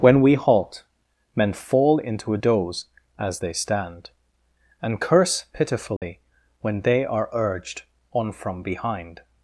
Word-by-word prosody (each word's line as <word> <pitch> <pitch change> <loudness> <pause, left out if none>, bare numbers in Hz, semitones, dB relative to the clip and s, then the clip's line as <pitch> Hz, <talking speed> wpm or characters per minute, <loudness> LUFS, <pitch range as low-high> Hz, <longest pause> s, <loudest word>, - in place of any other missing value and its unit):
When 130 +2 +9
we 135 +2 +8
halt 145 - +3 0.5
men 105 -2 +2
fall 140 +8 +3
into 110 -4 -4
a - - 0
doze 105 -5 +1 0.3
as - - -4
they - - -4
stand, 85 -3 -4 0.7
and 115 -2 -4
curse 175 +2 +4
pitifully 105 - -4 0.4
when 105 -2 -3
they 125 +5 +3
are 110 -3 -2
urged 100 -6 -3 0.3
on 110 -3 -2
from 90 -1 -8
behind. 90 -2 -6
110 Hz, 135 wpm, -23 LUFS, 95-125 Hz, 0.7 s, When